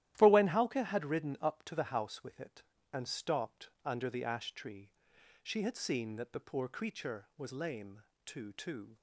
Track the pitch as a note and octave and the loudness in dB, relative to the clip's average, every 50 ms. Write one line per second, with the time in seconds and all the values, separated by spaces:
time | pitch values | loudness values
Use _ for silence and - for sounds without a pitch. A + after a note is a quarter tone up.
0 | _ _ _ - A3 G#3+ G3+ G#3 G3+ F3+ D3+ G#3+ B3 - - C4+ A#3 - G3+ G3+ | _ _ _ 8 10 12 12 10 8 6 4 4 2 2 0 -4 -2 0 -2 -2
1 | D3+ C#3 D#3 D#3+ D#3 C#3+ C#3 - D#3+ D#3 - _ - - E3 D#3+ C#3+ - C3+ A#2 | 0 0 -2 -2 -2 -4 -6 0 -2 -2 -2 _ -16 -6 -4 -4 -2 0 0 -2
2 | G#2+ G2+ - - - - - - - - _ - - _ _ _ _ _ - C3 | -2 -2 -8 -12 -12 -14 -12 -12 -16 -14 _ -20 -20 _ _ _ _ _ -8 -8
3 | B2 - - - - - D#3+ C3+ A2+ - _ _ - - _ _ _ C#3+ B2 A#2+ | -6 -6 -8 -6 0 0 2 2 0 -4 _ _ -20 -20 _ _ _ -4 -2 -2
4 | B2+ B2+ A2+ B2 B2 A#2+ A#2 A#2 - - - - - - G#2 G2 G2 - _ _ | -2 -2 -2 -2 -2 -2 -2 -2 -4 -8 -10 -10 -12 -12 -12 -12 -16 -20 _ _
5 | _ _ _ - - - - _ _ - - A3 F#3+ A3+ B3+ - - - D#3 B2 | _ _ _ -20 -20 -20 -20 _ _ -6 -4 -2 -2 -2 -4 -4 -2 -2 0 0
6 | A2+ A2 G#2+ A2 A#2+ _ - C#3 - - - C#3 B2+ B2+ - - A3 A3 - - | -2 -4 -6 -6 -8 _ -8 -10 -10 -4 -4 -4 -4 -4 -4 -6 -6 -6 -6 -6
7 | - C#3 A2+ G2+ G2+ _ _ - C#3 A#2+ C3 C3+ - D#3+ C3+ A2 G2+ G2+ G2 G2+ | -6 -6 -6 -6 -10 _ _ -10 -10 -8 -6 -6 -6 -6 -6 -8 -10 -12 -16 -18
8 | - _ _ _ _ - - C#3+ A2 G#2 G2 - - - D3 A2+ G2+ A2 A2+ _ | -20 _ _ _ _ -12 -10 -10 -10 -10 -10 -10 -10 -8 -8 -8 -10 -14 -16 _